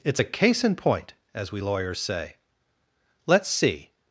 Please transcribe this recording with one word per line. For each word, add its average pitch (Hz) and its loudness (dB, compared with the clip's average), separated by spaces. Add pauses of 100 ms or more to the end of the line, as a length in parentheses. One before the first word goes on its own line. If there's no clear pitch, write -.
It's 135 0
a 123 6
'case 233 2
in 208 2
point' - -2 (220)
as 101 -8
we 101 -6
lawyers 98 -4
say. 82 -6 (880)
Let's 190 2
see. 82 -2 (180)